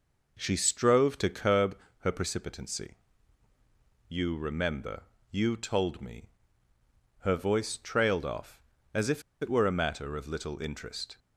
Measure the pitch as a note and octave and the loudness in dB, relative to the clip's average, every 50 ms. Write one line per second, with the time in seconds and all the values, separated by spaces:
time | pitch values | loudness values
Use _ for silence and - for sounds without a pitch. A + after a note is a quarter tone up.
0 | _ _ _ _ _ _ _ - - - F#2+ F2+ - - - - - A#2+ A#2+ B2+ | _ _ _ _ _ _ _ -8 -2 -2 -2 2 0 0 0 4 6 6 8 8
1 | C#3 C#3+ - - - F#2 - - - G2+ G2+ G2+ G2+ G2 F#2+ - - _ _ _ | 6 4 2 0 -2 -2 -2 0 2 4 4 4 4 2 0 -8 -20 _ _ _
2 | - F#2+ F2+ - F#2 - - - - E2+ - - C2+ - - - - - - _ | -4 -4 -2 -2 -6 -4 -4 -6 -6 -8 -10 -10 -10 -8 -8 -10 -10 -12 -16 _
3 | _ _ _ _ _ _ _ _ _ _ _ _ _ _ _ _ _ _ _ _ | _ _ _ _ _ _ _ _ _ _ _ _ _ _ _ _ _ _ _ _
4 | _ _ E2+ F2+ F2 E2+ E2 D#2 D#2 D2+ D2+ D#2+ F2 E2+ D2+ C#2 - A1 G1+ - | _ _ -2 0 0 0 0 -2 -4 -4 -2 0 0 0 -2 -4 -6 -8 -10 -10
5 | - _ _ _ _ _ - G2 G#2+ A#2 A#2 A2+ A2+ - - G2 F#2+ F2 D2+ - | -14 _ _ _ _ _ -2 0 0 0 0 -2 -6 0 0 2 2 0 -2 -6
6 | - B1 A1+ A1 - _ _ _ _ _ _ _ _ _ _ _ _ _ _ _ | -12 -14 -14 -16 -18 _ _ _ _ _ _ _ _ _ _ _ _ _ _ _
7 | _ _ _ _ - G2 F#2 E2 D#2+ G2 G#2 A2 A2 - - - - - - A#2 | _ _ _ _ 0 0 0 2 2 2 2 2 0 -4 -10 -10 -12 -2 2 2
8 | A2+ A2 G2 E2+ D2 C#2 A1 - - - - _ _ _ _ _ _ _ - G#2+ | 4 4 2 2 0 -4 -6 -6 -8 -14 -20 _ _ _ _ _ _ _ -2 -2
9 | G#2+ A#2+ D3+ D3 - _ _ _ D3 - B2 B2 G#2+ G2 F2+ F2 E2 D2+ C#2+ - | 0 0 -2 -4 -4 _ _ _ -4 0 4 4 4 4 4 2 0 0 -2 -4
10 | C#2+ C#2 D2 D2+ C#2+ C#2+ D#2+ D2+ - D#2 D2 - D#2 D2+ C#2+ - - - - - | -8 -6 -6 -6 -6 -4 -6 -4 -4 -6 -6 -6 -6 -6 -6 -8 -12 -12 -12 -12
11 | - - - _ _ _ _ | -12 -12 -16 _ _ _ _